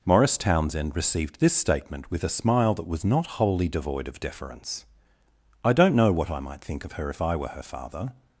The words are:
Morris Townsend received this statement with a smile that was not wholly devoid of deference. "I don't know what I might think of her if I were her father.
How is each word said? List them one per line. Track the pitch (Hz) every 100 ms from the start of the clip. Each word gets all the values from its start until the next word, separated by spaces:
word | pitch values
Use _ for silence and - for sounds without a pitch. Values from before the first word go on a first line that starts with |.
Morris | - 92 139
Townsend | - 104 82 78 78 76
received | 69 - 87 78 -
this | 165
statement | - - 71 - 71 -
with | 85
a | 87
smile | - 113 123 113
that | 87 85
was | 82
not | 95 143 170 -
wholly | 107 92 87
devoid | 80 71 67 65
of | 67
deference. | 71 - 67 60 - - - _ _ _ _ _ _ _
"I | 120
don't | 123 185
know | 120 113
what | 82 76
I | 73
might | 69 71
think | - 73
of | -
her | - 73
if | -
I | 82
were | 82 67
her | 69
father. | - 64 64 78 127 - _ _